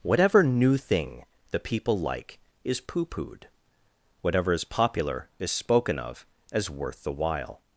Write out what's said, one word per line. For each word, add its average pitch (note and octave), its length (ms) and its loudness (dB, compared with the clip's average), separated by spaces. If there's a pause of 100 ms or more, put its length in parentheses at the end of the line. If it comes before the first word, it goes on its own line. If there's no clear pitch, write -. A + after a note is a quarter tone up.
Whatever F3+ 400 6
new B2+ 340 4
thing C#2 500 -2 (260)
the E2+ 80 -2
people A2 400 -2
like C2 400 -6 (240)
is B2+ 160 -2
pooh - 260 -6
poohed; - 400 -10 (760)
whatever F2+ 320 0
is E2 100 0
popular D2 680 -2 (120)
is F2 100 -4
spoken A#2 480 0
of A#1+ 260 -10 (280)
as G#2 180 -4
worth C#2 320 -8
the D2+ 100 -4
while. D2 500 -6 (140)